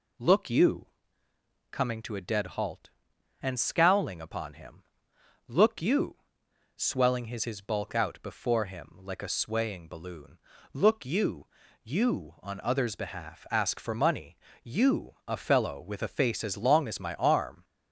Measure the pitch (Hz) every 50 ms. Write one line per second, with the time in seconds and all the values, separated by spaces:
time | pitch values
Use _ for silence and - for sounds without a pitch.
0 | _ _ _ _ 117 143 185 208 _ - 120 131 180 147 90 - - _ _ _
1 | _ _ _ _ _ _ _ _ _ _ _ _ _ _ - - 131 120 117 110
2 | - - 107 98 87 - 110 107 101 104 - - 107 90 82 _ - - _ _
3 | _ _ _ _ _ _ _ _ - 135 131 120 - - - - 165 175 196 202
4 | 170 117 92 82 80 - - 92 78 73 76 78 78 60 - 87 _ _ _ _
5 | _ _ _ _ _ _ _ _ _ - 117 147 208 233 _ - 160 202 269 277
6 | 110 73 - _ _ _ _ _ _ _ _ _ _ _ _ - - - - 127
7 | 123 127 127 123 120 113 123 113 - 120 110 101 - - 107 104 104 - - 120
8 | 107 87 - - - 98 - - - 123 117 113 107 92 95 85 71 - - 95
9 | 95 98 95 - 101 92 - - - - 110 113 113 110 98 90 82 76 82 82
10 | 82 90 87 80 71 69 - _ _ _ - - - - - 131 170 214 214 -
11 | - 123 151 202 220 135 90 76 - _ _ _ - - - _ _ 110 131 190
12 | 240 254 170 98 78 - - - - 98 98 98 - 113 131 139 123 113 - -
13 | 104 - - 90 80 78 80 - - - - 110 104 92 - - - - 113 113
14 | 135 165 156 95 76 73 - _ _ - - - _ 120 117 175 247 277 196 113
15 | - - - _ _ - 113 - - - 143 127 110 87 71 69 78 90 104 -
16 | 113 104 - - 139 123 110 - - 104 98 104 107 127 147 160 151 113 - -
17 | 85 85 87 - 120 143 156 123 76 62 73 - _ _ _ _ _ _